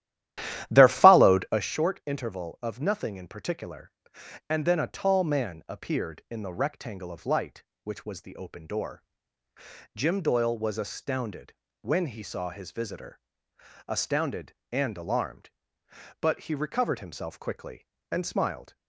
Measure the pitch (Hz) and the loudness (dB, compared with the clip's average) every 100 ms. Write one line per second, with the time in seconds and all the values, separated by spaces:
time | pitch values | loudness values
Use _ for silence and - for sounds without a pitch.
0 | _ _ _ - - - - 120 127 - | _ _ _ -14 -12 -10 4 10 10 12
1 | 185 180 107 95 - 110 - - 170 185 | 12 12 10 8 4 -2 -2 -2 -2 -2
2 | - 139 117 92 85 - 117 110 165 208 | -8 -6 -6 -8 -10 -8 -10 -4 -4 -2
3 | 120 98 90 107 - 170 95 73 - _ | -6 -8 -12 -10 -8 -8 -8 -12 -16 _
4 | _ - - - _ 156 147 175 127 - | _ -20 -20 -20 _ -2 0 0 -2 -2
5 | 196 190 175 147 107 82 - 101 - 147 | 0 0 2 0 -2 -8 -12 -12 -4 -4
6 | 85 80 _ 117 98 87 143 - 123 98 | -4 -10 _ -8 -8 -4 -4 -4 -12 -10
7 | 90 85 120 147 82 - _ _ - 104 | -10 -10 -4 -4 -4 -14 _ _ -10 -8
8 | - 95 - - 95 85 82 107 85 60 | -8 -10 -12 -14 -12 -12 -6 -6 -6 -10
9 | _ _ _ _ _ - - - - 104 | _ _ _ _ _ -20 -20 -20 -20 -4
10 | 143 196 151 120 117 117 107 104 104 - | -2 0 0 2 0 0 -2 -4 -8 -8
11 | - 131 113 85 - _ _ _ 107 170 | -4 -4 -4 -8 -16 _ _ _ -2 -2
12 | 160 110 104 104 90 92 90 - 110 92 | -2 -6 -10 -6 -6 -8 -10 -8 -8 -8
13 | 62 - _ _ _ _ - - - 110 | -14 -18 _ _ _ _ -20 -20 -6 -6
14 | - 143 156 98 78 _ _ 131 135 90 | -2 -2 -2 -6 -10 _ _ -4 -2 -4
15 | 85 120 80 57 - _ _ _ _ - | -2 -2 -2 -10 -20 _ _ _ _ -20
16 | - - 160 156 - 147 147 - 208 127 | -20 -2 -2 -2 -6 -6 -2 -2 -2 -2
17 | 92 - 82 - - - 73 64 _ _ | -6 -10 -10 -8 -8 -8 -12 -16 _ _
18 | _ 170 175 - 123 69 - _ | _ -6 -4 -2 -2 -4 -14 _